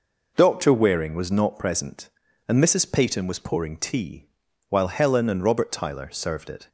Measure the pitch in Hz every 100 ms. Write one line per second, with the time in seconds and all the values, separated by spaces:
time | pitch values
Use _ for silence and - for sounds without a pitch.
0 | _ _ _ - 180 - 147 120 107 87
1 | 78 82 90 101 107 - 95 85 69 -
2 | - _ _ _ - 120 160 190 - -
3 | 123 - 92 90 - 85 80 80 - 135
4 | 82 - _ _ _ _ _ 98 92 -
5 | 147 123 117 95 98 113 - - 80 69
6 | 67 - 87 78 - - -